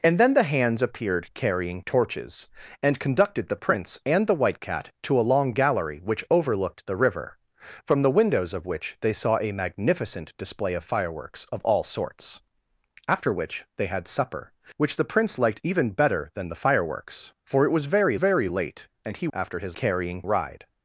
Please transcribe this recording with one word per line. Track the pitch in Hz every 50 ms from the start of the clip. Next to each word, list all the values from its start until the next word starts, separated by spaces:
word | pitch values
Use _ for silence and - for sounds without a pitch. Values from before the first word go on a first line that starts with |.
| -
And | 165 170 175
then | 233 262 277
the | 277 220 139
hands | 151 135 123 117 113 113
appeared | 127 117 - - 120 101 90 87 - - _
carrying | - - 107 92 90 90 87 87 90 -
torches, | - - 127 117 - - 76 58 - - - - - - - - - - _
and | - 143 143 -
conducted | - 139 131 147 202 - - 127 95 -
the | 101 -
Prince | - - 135 101 87 - - - _
and | 131 156 190 220
the | 208 196
White | 147 127 104 87 -
Cat | - - 87 80 - - _ _ -
to | - 143 123
a | 113 117
long | 131 139 139 131
gallery | 107 131 131 143 131 101 85 78 73 78
which | 87 104 110 - - _
overlooked | 151 175 160 139 110 95 95 87 - - _
the | - 95
river, | 92 127 123 - 82 62 - - _ _ _ _ _ - - - - _
from | - 147 139
the | 139 135
windows | 135 196 226 214 147 101 90 85
of | 92 90 80
which | 90 85 78 - - - _
they | - 110 107
saw | - - 117 110
a | 110 107 107
magnificent | 98 98 92 90 - - 101 135 180 - 113 - - 92 78 - -
display | - 95 - - - 104 92 90
of | 85 -
fireworks | - 120 110 92 85 80 78 - - - - - _
of | - 101 -
all | - 107 90 82
sorts; | - - 113 92 - - - - - - - _ _ _ _ _ _ _ _ _ _ _ - _
after | - 175 - - 135
which | 101 87 80 80 - - - _ _
they | - 104
had | 87 92 95 87
supper, | - - - 127 - - 73 - - _ _ _ - -
which | - 151 143 -
the | - 151
Prince | - - 220 226 208 -
liked | - 123 113 107 -
even | - 165 190 180 135 110
better | 95 - 147 135 101 82 73 78 _
than | 101 92 82
the | 85 -
fireworks, | - 135 143 107 87 78 - - - - - - - - _ _ _
for | - - 135 143
it | 151
was | 156 160 143
very | 143 180 208 202 165 110
very | - 175 196 190 160 107
late, | 90 85 95 87 - - - - _ _ _ _
and | 110 104
he | - 180 156 -
after | 98 92 - - 87
his | 98 92 82
carrying | - - 107 92 90 90 87 90 90 87
ride. | 92 107 95 78 69 - - - _ _ _